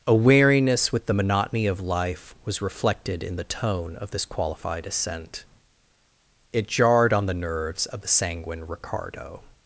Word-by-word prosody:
A 115 - +6
weariness 135 +1 +6
with 115 -3 -2
the 115 - 0
monotony 100 +2 0
of 100 -1 -2
life 90 -1 -4
was - - -4
reflected - - -3
in 90 - -7
the 85 -1 -6
tone 90 -9 -4
of - - -11
this - - -2
qualified - - -6
assent. 80 -1 -4 1.1
It 110 -3 -2
jarred 120 0 +5
on 100 -1 +2
the 95 - -2
nerves 80 -1 -4
of 100 - -12
the - - -17
sanguine 85 -3 +1
Ricardo. 85 - -10
100 Hz, 155 wpm, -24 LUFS, 85-115 Hz, 1.1 s, A